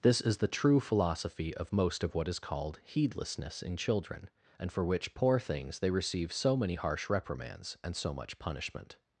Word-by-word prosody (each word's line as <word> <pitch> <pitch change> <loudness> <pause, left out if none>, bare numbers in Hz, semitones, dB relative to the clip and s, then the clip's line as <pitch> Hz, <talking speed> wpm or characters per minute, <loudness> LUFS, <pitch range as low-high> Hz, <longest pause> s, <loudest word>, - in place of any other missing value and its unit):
This 120 +1 +8
is 115 -5 +2
the 105 - +3
true 145 +4 +6
philosophy 85 - 0
of 85 -2 -6
most 95 -3 +2
of - - -1
what 80 0 0
is 90 - -2
called 75 +2 -5
heedlessness 150 -2 -2
in 90 -1 -5
children, - - -1 0.3
and 90 0 -5
for 95 - 0
which, 90 +1 0
poor 130 0 +5
things, 70 - -5
they 95 -1 +2
receive 90 -2 0
so 135 0 +4
many 105 -8 +1
harsh 90 - -2
reprimands 60 -1 -3
and 85 +1 -5
so 85 - -1
much 65 -2 -9
punishment. - - -6
90 Hz, 190 wpm, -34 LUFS, 80-115 Hz, 0.3 s, This